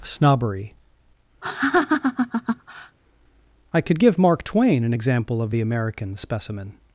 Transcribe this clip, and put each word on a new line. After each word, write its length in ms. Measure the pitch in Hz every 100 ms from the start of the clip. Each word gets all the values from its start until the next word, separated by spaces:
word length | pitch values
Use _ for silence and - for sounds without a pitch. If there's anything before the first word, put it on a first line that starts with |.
Snobbery... 680 | - - 147 135 117 98 107 _ _ _ _ _ _ _ - - 277 349 294 302 262 247 240 233 - 226 - - - _ _ _ _ _ _ _ _
I 80 | 165
could 180 | - 165
give 180 | 240 190
Mark 280 | 180 165
Twain 400 | - 208 254 139
an 80 | 117
example 500 | 117 117 123 110 117
of 120 | 113
the 100 | 117
American 560 | 110 117 110 - 98 95
specimen. 560 | - 107 - 104 98 - _